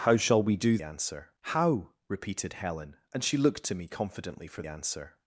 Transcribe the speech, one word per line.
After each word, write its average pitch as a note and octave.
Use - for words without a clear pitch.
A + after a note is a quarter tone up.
How A#2
shall A2
we G#2
do A2+
answer?" D#2
"How?" D#3
repeated G2
Helen, D#2+
and C3
she -
looked C#3+
to G2
me F2
confidently F2+
for -
answer. D#2